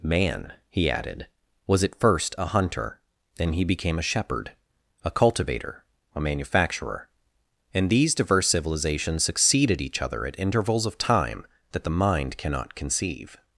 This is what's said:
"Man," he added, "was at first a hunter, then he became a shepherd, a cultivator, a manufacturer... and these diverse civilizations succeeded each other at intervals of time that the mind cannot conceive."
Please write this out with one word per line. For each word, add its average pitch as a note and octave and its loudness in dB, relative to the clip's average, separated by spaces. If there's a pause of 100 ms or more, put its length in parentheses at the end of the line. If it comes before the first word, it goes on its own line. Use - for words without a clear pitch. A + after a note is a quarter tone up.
"Man," E2 0 (140)
he E2 0
added, - -6 (400)
"was F#2+ 4
at - -2
first G2+ 4
a F#2 -4
hunter, F2+ -2 (340)
then E2+ 0
he F2+ 0
became E2 0
a D#2+ -4
shepherd, - -6 (500)
a - -2
cultivator, - 0 (300)
a D2 -4
manufacturer... D2 -2 (640)
and F#2+ 0
these C#3 4
diverse F#2+ 2
civilizations D#2+ 0
succeeded A2 2
each C2+ -6
other A#1+ -4
at - -8
intervals G#2+ 0
of G#2+ -6
time C#2 0 (280)
that F2 -6
the E2 -2
mind E2 0
cannot C#2 -6
conceive." - -6 (200)